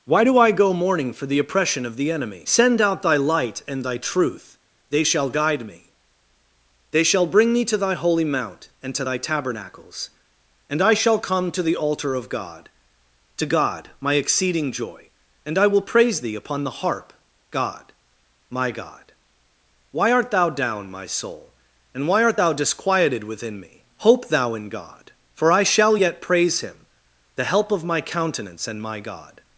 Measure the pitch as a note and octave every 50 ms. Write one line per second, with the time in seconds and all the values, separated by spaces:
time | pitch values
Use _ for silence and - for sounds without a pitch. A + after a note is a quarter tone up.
0 | _ B2 D3+ G3 A#3 C4 C4 B3 A#3 A3+ G3 F3 G3+ G3 F#3 F3 F3 F#3+ F#3+ E3+
1 | C3+ B2+ A#2+ - C#3 C#3 C#3 C#3+ C#3+ - - G3 F3+ - - C#3 B2 A#2+ A2+ A#2+
2 | C#3+ D#3 E3 D#3 B2+ G#2+ G2 F2 D#2+ - - - A#3+ B3+ B3 A3 G#3+ G3+ F#3+ G3
3 | - E3+ D#3 C#3+ C#3 D3 E3 E3 C3+ A2+ G2+ - - - C#3 C3+ A#2+ C3 B2 A#2+
4 | - - - F3+ F3 B2+ F2+ E2 - - - _ _ _ _ _ _ _ C#3+ D3+
5 | D#3 - - D#3 C#3 C3 A#2 D3 D3+ D#3 D#3 C3+ A#2 G#2 F2 - _ _ _ _
6 | _ _ _ _ _ _ _ _ _ _ _ _ _ _ _ _ _ _ - D#3
7 | E3 - - F#3+ F3+ D#3 E3 G#3 A3+ A#3 A#3 A#3+ A#3+ - G#3+ F#3+ G3 F#3+ F#3 C#3+
8 | D3 F3 E3+ E3 D#3+ D3+ C#3+ C3 A#2+ G2+ F2+ _ - _ _ _ - C3 C3 -
9 | C3+ C3 B2+ B2 - - D#3+ D3 C3+ B2+ A#2 G#2+ G2 F#2 - - E2+ F2+ - -
10 | - - _ _ _ _ _ _ _ _ _ _ _ _ D3 D#3 F#3 G#3+ A3 G#3+
11 | - A#3 A3+ G#3 - - F#3 F#3 F3+ F3 D#3 F#3 E3+ D#3+ E3+ - D3+ D3+ D3+ -
12 | - C#3+ C3 B2+ A#2 G#2+ C3+ A2+ G2 F2 E2 D#2+ E2 - _ _ _ _ _ _
13 | _ _ _ _ _ _ _ - D#3 D3 E3+ D#3+ C#3+ A#2 F#2 D#2+ - - - _
14 | C3+ C#3 C#3+ D3 C#3 - - - F#3+ F#3 E3+ E3 D3+ C3+ A2+ - A#2 F#2 E2 -
15 | - _ _ _ _ _ _ _ _ D3+ D#3+ F#3+ G3+ G#3 G3 G3+ G3 - - A#3
16 | A#3+ B3 G3 D3 B2 A2+ G#2+ G#2 - - D3 C#3+ C#3+ C3 - - - F3 B2+ G2
17 | - - _ _ _ _ _ _ _ _ - C#3 B2+ G#2 F#2 - - - _ _
18 | _ _ _ _ _ _ _ _ _ _ B2 B2+ B2+ B2 G#2+ A2 F#2 D#2+ - -
19 | _ _ _ _ _ _ _ _ _ _ _ _ _ _ _ _ _ _ - D3
20 | F#3+ A3+ B3 B3+ A#3 B3 G3+ F#3 F3 E3 D3 - C3 A#2+ A2 G#2 G2 F#2+ F#2+ F#2+
21 | F#2+ F2+ - - - G2+ E2+ D#2 C#2 - _ _ _ _ _ _ _ _ _ C3
22 | C#3+ D#3 F#3+ G#3+ A#3 A#3 - - F#3 E3+ D#3 C#3+ C#3+ - - - - F#3+ F#3+ F#3
23 | F3 D3 B2+ A2+ G#2+ G#2+ A2 G#2 A#2+ A2+ G#2 G2 F2+ - _ _ _ _ _ _
24 | - G#3+ B3 B3 - - D#3 C#3 B2+ A#2+ A2+ A2 G#2 G2+ A2 G2+ E2+ D#2+ - -
25 | _ - _ _ _ _ _ - D#3 D#3+ F3 G3 G3+ - - G#3+ G#3+ A3 A3 G#3
26 | G3 E3+ E3 - - - F3+ F3 F3 F3 - - - F#2+ E2+ _ _ _ _ _
27 | _ _ _ _ _ _ _ - B2+ - E3+ G3+ G#3 G#3 G#3+ F3 D#3 F3 E3+ D#3+
28 | D#3 - - E3+ E3 D#3+ - - G#2 F#2+ F2 F2 - A#2+ G#2+ G#2+ G#2+ A2 A2 G#2+
29 | G2+ A2 F#2+ E2 D2+ - _ - _ _ _